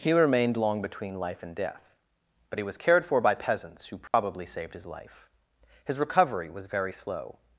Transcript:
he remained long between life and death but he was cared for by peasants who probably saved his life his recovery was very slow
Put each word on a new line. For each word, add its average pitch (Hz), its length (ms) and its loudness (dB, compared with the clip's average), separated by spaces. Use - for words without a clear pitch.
he 160 120 2
remained 127 440 4
long 107 240 0
between 98 380 -8
life 90 240 -6
and 85 100 -12
death - 380 -8
but 104 80 -6
he 104 60 -4
was 98 120 -6
cared 170 300 4
for 135 160 2
by 107 140 4
peasants 95 500 -6
who 98 140 -12
probably 92 480 -2
saved 82 260 -10
his 87 140 -14
life - 420 -16
his 135 140 -2
recovery 131 500 2
was 95 160 -12
very 98 260 -4
slow 85 460 -8